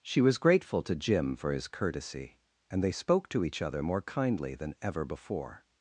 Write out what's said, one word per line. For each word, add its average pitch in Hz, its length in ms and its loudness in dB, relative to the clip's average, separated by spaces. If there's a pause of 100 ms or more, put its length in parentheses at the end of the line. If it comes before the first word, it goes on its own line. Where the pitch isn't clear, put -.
She - 200 2
was 127 160 6
grateful 165 460 4
to 92 120 0
Jim 73 400 2
for 73 160 -2
his 69 160 -4
courtesy; - 720 -8 (320)
and 98 120 -2
they 95 80 2
spoke - 400 0
to 95 140 0
each - 180 -4
other 71 200 -4
more 90 200 -2
kindly 92 540 -4
than 76 260 -8
ever 80 240 -4
before. 76 600 -8 (160)